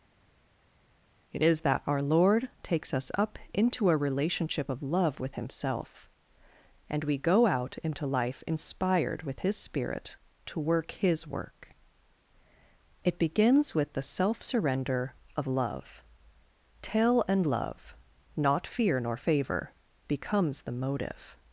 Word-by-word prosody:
It - - -5
is 160 0 +5
that 140 -5 +2
our 140 -1 +1
Lord 190 - +4
takes 165 -5 -2
us 130 0 -2
up 210 +2 0 0.2
into 220 -2 +3
a 160 - +5
relationship 145 +1 -1
of 130 +2 -4
love 165 0 +1
with 130 +1 -6
Himself, - - -6 0.8
and 150 0 -2
we 145 -1 +1
go 180 - +5
out 130 - -1
into 155 -2 -2
life 130 -1 -2
inspired 170 +2 0
with 135 -4 -7
His 195 +3 +3
spirit - - -3 0.3
to 165 - -5
work 165 +1 0
His 165 -4 +1
work. 140 -1 -10 1.3
It 175 -1 +1
begins 220 - +4
with 150 -2 0
the 135 - -2
self 185 +10 +1
surrender 130 - 0 0.2
of 150 -2 -2
love; 130 -3 -3 0.8
tell 235 +3 +3
and 195 -2 +2
love, 140 - -3 0.4
not 145 +1 +2
fear 195 - +1
nor 120 -1 -3
favor, 140 +1 -1 0.4
becomes 150 +1 0
the - - -7
motive. 130 +3 -5
155 Hz, 130 wpm, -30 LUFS, 135-185 Hz, 1.3 s, is